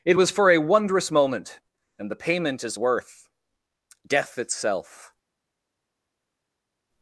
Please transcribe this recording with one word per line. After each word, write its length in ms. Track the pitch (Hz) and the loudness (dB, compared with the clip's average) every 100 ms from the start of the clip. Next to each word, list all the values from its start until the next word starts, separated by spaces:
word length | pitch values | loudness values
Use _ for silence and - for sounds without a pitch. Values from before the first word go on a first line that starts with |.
It 140 | 170 180 | 2 2
was 140 | 180 | 2
for 200 | - 196 | 4 4
a 80 | 165 | 4
wondrous 540 | 151 214 208 190 - | 4 2 2 -2 0
moment, 480 | 156 135 117 85 - _ _ _ - | 2 2 -2 -10 -20 _ _ _ -14
and 120 | 104 | -12
the 60 | 104 | -6
payment 480 | 165 175 156 131 | -4 -2 -2 -6
is 140 | 117 104 | -8 -4
worth 520 | 123 117 - - _ _ _ _ _ _ _ - _ | -2 -2 -6 -20 _ _ _ _ _ _ _ -20 _
Death 320 | 143 135 - | -2 -2 -10
itself. 760 | 113 - 110 95 - - - _ _ _ _ _ _ _ _ _ _ _ _ _ _ _ _ _ _ _ | -8 -4 -2 -4 -6 -20 -20 _ _ _ _ _ _ _ _ _ _ _ _ _ _ _ _ _ _ _